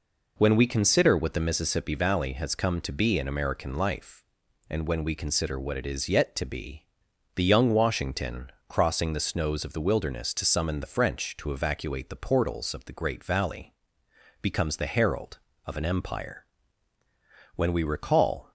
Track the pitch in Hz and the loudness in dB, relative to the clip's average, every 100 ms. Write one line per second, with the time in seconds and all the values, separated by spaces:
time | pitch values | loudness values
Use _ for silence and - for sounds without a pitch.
0 | _ _ _ - 107 110 120 113 101 - | _ _ _ 2 6 6 4 4 4 4
1 | 175 90 80 85 82 82 82 - - 76 | 4 2 2 0 0 0 -2 -2 -2 0
2 | 90 98 67 71 76 - 95 87 - 71 | 2 2 0 -4 -4 -2 0 0 -4 -2
3 | 113 87 67 71 69 65 - 69 98 76 | 0 0 -2 -2 -2 -4 -6 -2 -2 -2
4 | - - _ _ _ _ _ 80 78 82 | -10 -20 _ _ _ _ _ -4 -2 0
5 | 78 78 76 - 80 67 67 67 69 67 | 0 -2 -2 -2 -2 -4 -4 -4 -4 -6
6 | - 101 - - 67 64 - 73 _ _ | 0 0 0 -4 -6 -6 -10 -16 _ _
7 | _ _ _ - 90 104 123 107 113 - | _ _ _ 0 6 8 8 4 2 2
8 | 67 64 62 62 65 _ _ - 82 - | -4 -4 -6 -8 -12 _ _ 2 2 2
9 | 82 78 - 87 78 76 73 80 80 110 | 0 -2 -2 -2 -2 -2 -4 -2 0 0
10 | 76 60 - - - 90 82 76 69 - | 0 -4 -6 -2 2 2 2 -2 -4 0
11 | 117 - - - 73 67 78 71 78 67 | 0 0 -8 -6 -6 -2 -2 -2 -4 -6
12 | 69 - - 131 117 57 - 69 - - | -8 -12 0 2 2 -2 -6 -8 -12 -6
13 | 80 64 - 90 92 - - _ _ _ | -4 -4 -2 0 0 -6 -14 _ _ _
14 | _ _ - _ 98 - 80 - 69 - | _ _ -20 _ -2 0 -2 -2 -2 2
15 | 107 62 - - _ _ - 139 80 92 | 2 2 -8 -18 _ _ -8 -4 0 -2
16 | - 55 - - _ _ _ _ _ _ | -2 -6 -8 -14 _ _ _ _ _ _
17 | _ _ _ - - - 85 85 76 76 | _ _ _ -20 -14 -2 0 2 0 -2
18 | - 156 69 - - | 2 2 2 0 -10